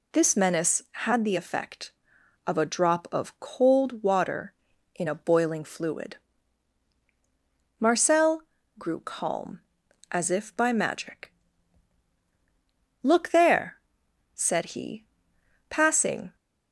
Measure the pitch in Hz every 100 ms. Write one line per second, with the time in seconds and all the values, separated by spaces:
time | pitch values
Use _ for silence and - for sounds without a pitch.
0 | _ 302 330 220 190 165 175 - - -
1 | 226 240 214 180 - - - - - _
2 | _ _ _ _ - 156 156 - 175 170
3 | - 147 - _ - - 254 269 269 226
4 | 202 190 175 - 202 _ _ _ _ -
5 | 165 151 - 165 165 160 156 - 165 -
6 | - - _ _ _ _ _ _ _ _
7 | _ _ _ _ _ _ _ _ 220 233
8 | - 311 320 320 _ _ _ - 170 160
9 | - - 165 55 - - _ _ _ _
10 | _ 175 170 180 208 - 240 226 180 -
11 | - - - _ _ _ _ _ _ _
12 | _ _ _ _ _ _ _ _ _ _
13 | 254 349 - 339 339 214 180 - _ _
14 | _ _ _ - - 170 170 - - 220
15 | _ _ _ _ _ _ _ - 311 -
16 | 180 - 180 _ _ _ _